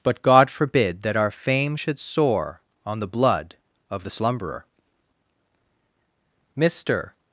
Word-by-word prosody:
But 125 - -1
God 130 +1 +8
forbid 100 - -1
that 110 0 -1
our 105 -1 +1
fame 135 +6 -1
should 150 -1 -5
soar 150 -3 -1 0.2
on 105 +1 -6
the 105 - -5
blood 120 +7 0 0.3
of - - -9
the - - -10
slumberer." 120 +2 -4 1.9
Mister. 170 - -1
130 Hz, 125 wpm, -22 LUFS, 110-150 Hz, 1.9 s, God